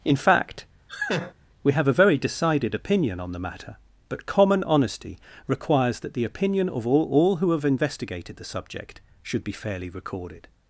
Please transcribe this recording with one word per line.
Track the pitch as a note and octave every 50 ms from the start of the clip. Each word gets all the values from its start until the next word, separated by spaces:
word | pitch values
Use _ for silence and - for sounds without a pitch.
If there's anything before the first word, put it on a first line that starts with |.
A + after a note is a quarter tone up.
| _
In | D#3+ C#3
fact, | C#3 - G3+ F3 - - - - - - _ _ _ _ _ - - G#5 G5+ G3+ D#3+ - - - _ _ _ _ _
we | - C#3+
have | C#3 D3+ D3 C3+
a | B2 F3
very | F#3+ G3+ D#3
decided | - - B2 - - E3+ E3 D#3 C#3+ B2 G#2+ -
opinion | - - - G3+ G3+ D#3 A2 F#2 F2
on | F2+ F2
the | F2 F2+
matter, | F#2 F2 - - - - - - _ _ _ _ _ _
but | - - -
common | - - G3+ G3+ G3 G3 F#3+
honesty | F#3 - D#3 D3 C3 G#2 - - - F#2 E2+ - - - - - - -
requires | C3 - - - D#3 C3+ B2+ B2 A#2 -
that | - -
the | - B2 A#2
opinion | G#2+ - - G3 G3 G3 G3 F#3 F#3
of | - B2+ G#2+
all | A#2 C3 D3+ D#3 -
all | - C#3+ E3 F#3 G3+
who | D3+ F#3 F3
have | E3 D3+ C#3+
investigated | C#3+ C3+ B2 D3+ C#3 - - A#2+ - F#2 F2+ F2 - -
the | - -
subject | - - F#2+ - - - - - - - - - _ _ _
should | _ - - G#2+
be | - G#2+
fairly | G2+ - - A2 G2 F2+ F2+ F2+
recorded. | E2+ F2+ - - - F#2+ F2+ E2+ F2 E2+ - _ _ _ _